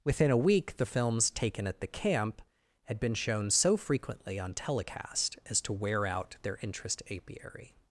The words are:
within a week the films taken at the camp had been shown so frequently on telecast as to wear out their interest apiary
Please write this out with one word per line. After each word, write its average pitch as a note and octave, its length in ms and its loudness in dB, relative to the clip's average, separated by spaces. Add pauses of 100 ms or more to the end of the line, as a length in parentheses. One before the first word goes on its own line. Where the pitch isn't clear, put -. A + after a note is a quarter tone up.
within D3 280 4
a B2 60 6
week C3+ 400 4
the B2+ 80 2
films A#2 440 2
taken G#2+ 380 -2
at F#2 120 -4
the - 80 -6
camp A2 540 0 (440)
had G#2+ 140 -4
been A#2 140 2
shown G#2+ 380 0
so G3+ 260 4
frequently G#2 600 -4
on F#2 160 -6
telecast - 920 -4
as - 160 0
to - 120 -4
wear G2+ 340 0
out F#2 340 -4
their G2+ 220 -4
interest - 480 -6
apiary - 640 -12 (160)